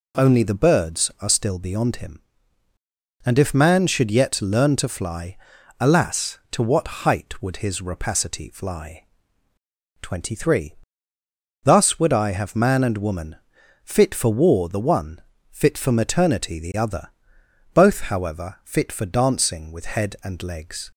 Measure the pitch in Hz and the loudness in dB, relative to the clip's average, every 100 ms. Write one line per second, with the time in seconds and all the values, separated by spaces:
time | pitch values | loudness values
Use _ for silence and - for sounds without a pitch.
0 | _ - 135 123 104 98 165 135 80 82 | _ 2 4 4 2 2 4 4 0 -4
1 | - - 101 - 107 90 90 104 120 - | -6 -6 -2 -2 -2 -4 -6 -2 -2 -4
2 | 95 - _ _ _ _ _ _ _ _ | -10 -16 _ _ _ _ _ _ _ _
3 | _ _ 131 120 147 135 156 185 175 - | _ _ 2 4 4 4 4 4 2 0
4 | 113 110 135 - 98 110 143 135 131 - | 2 2 0 -2 0 2 2 0 -4 -6
5 | 90 85 87 - _ - _ _ 127 165 | -8 -8 -12 -16 _ -20 _ _ 4 4
6 | - - - - _ - 113 151 - - | 2 -4 -8 -10 _ -4 0 0 -2 -4
7 | 160 110 - - 95 - 104 90 90 85 | -2 -2 -4 -10 -10 -6 -6 -6 -8 -6
8 | - - - - 78 - 95 85 78 85 | -4 -4 -6 -8 -12 -10 -8 -8 -12 -18
9 | _ _ _ _ _ _ _ _ _ _ | _ _ _ _ _ _ _ _ _ _
10 | - 90 - 113 165 127 76 - - _ | -10 -10 -8 -4 0 0 -2 -18 -20 _
11 | _ _ _ _ _ _ 135 185 - - | _ _ _ _ _ _ 6 6 4 0
12 | 160 120 107 92 101 110 120 131 127 104 | 2 2 0 -2 -4 0 2 2 0 -2
13 | 104 92 78 82 _ _ _ _ - - | -4 -4 -8 -14 _ _ _ _ -2 2
14 | 202 - 120 107 175 110 85 98 127 147 | 2 2 -2 2 4 4 0 -2 0 0
15 | 76 80 _ _ _ - 151 - - 113 | -2 -14 _ _ _ 0 0 0 0 0
16 | 110 - 180 107 - 82 82 101 117 82 | 0 2 2 0 -6 -8 -6 -4 -4 -6
17 | - _ _ _ _ _ _ - 202 - | -12 _ _ _ _ _ _ 4 6 4
18 | - 98 90 80 87 - - - - - | -4 -4 -4 -8 -12 -14 -6 -4 -4 -6
19 | 98 120 135 123 - 85 80 82 - - | -2 0 0 0 -2 -4 -12 -10 -6 -4
20 | 104 - 98 90 87 82 80 - - | -4 -6 -10 -8 -8 -10 -12 -14 -12